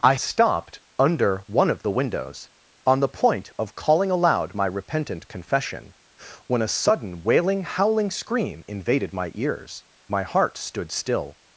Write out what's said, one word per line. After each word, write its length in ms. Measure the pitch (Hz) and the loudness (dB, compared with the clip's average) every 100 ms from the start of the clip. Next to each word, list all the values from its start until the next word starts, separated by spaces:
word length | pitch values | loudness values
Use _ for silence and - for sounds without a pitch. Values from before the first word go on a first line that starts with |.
I 120 | 127 135 | 4 4
stopped 600 | - - 226 87 - - _ - | -2 2 4 2 -4 -20 _ 2
under 420 | 143 160 107 95 101 | 2 4 2 2 -2
one 240 | 107 180 | 2 2
of 100 | 107 | 2
the 80 | 107 | 0
windows, 640 | 101 135 87 65 - - _ _ _ - | 0 0 -4 -6 -12 -20 _ _ _ 2
on 140 | 135 | 2
the 100 | 135 | 2
point 420 | - 247 117 - - | 2 2 2 -6 -6
of 160 | 107 | -6
calling 380 | - - 160 196 | -4 2 2 2
aloud 420 | 180 175 107 85 | 2 2 2 -2
my 140 | 98 95 | -2 -2
repentant 600 | 95 - 156 147 87 - | -2 -4 -4 -4 -8 -8
confession, 680 | 98 - 139 - - 57 - _ _ - - - | -14 -2 -2 -2 -10 -14 -20 _ _ -20 -20 -2
when 160 | 123 | 0
a 60 | 110 | 0
sudden 560 | - - 208 107 87 | 2 2 2 -2 -4
wailing, 400 | 90 139 175 196 | 4 4 4 -2
howling 480 | 175 - 208 220 208 | -4 0 2 2 -2
scream 520 | - - 240 135 80 - | -6 -4 -2 -2 -6 -8
invaded 440 | 101 92 131 92 | -6 0 0 0
my 200 | 92 90 | -4 -6
ears, 500 | - 143 - - - _ _ _ | -4 -4 -4 -10 -18 _ _ _
my 120 | 98 | -4
heart 340 | 92 185 151 - | 0 0 0 -2
stood 340 | - 107 85 | -10 -8 -6
still. 460 | - - 117 73 - _ | -6 -2 -2 -4 -12 _